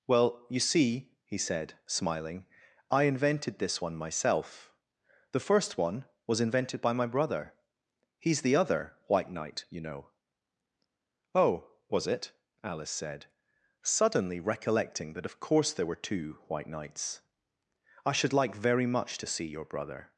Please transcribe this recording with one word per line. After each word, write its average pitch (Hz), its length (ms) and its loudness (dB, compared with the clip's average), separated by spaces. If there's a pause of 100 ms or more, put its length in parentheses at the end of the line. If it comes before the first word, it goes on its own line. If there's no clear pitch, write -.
Well, 120 420 4
you 123 100 -2
see," 127 640 2
he 104 120 -6
said, 82 380 -4 (100)
smiling," 82 600 -4 (460)
I 139 120 4
invented 143 560 2
this - 220 -2
one 82 180 -6
myself; 80 760 -2 (600)
the 131 80 0
first - 360 2
one 92 280 -2 (220)
was 113 140 2
invented 127 400 0
by 117 120 2
my 123 140 0
brother. 123 480 -2 (640)
He's 160 240 0
the 127 120 4
other 92 400 2 (140)
White 92 220 4
Knight, 78 380 -8
you 87 120 -10
know."" 73 300 -10 (1200)
Oh, 127 360 2 (180)
was 92 180 0
it?" - 240 -4 (320)
Alice 80 300 -8
said, 73 340 -8 (560)
suddenly 101 580 0
recollecting 101 760 -2
that 78 120 -8
of - 140 -10
course 156 320 2
there 90 140 -2
were - 240 -6
two 78 380 -6
White 76 200 -6
Knights." - 560 -10 (840)
I 139 60 2
should 135 220 2
like 127 220 2
very 120 320 2
much 123 300 -2
to - 100 -8
see - 180 -4
your 78 200 -8
brother." 71 520 -8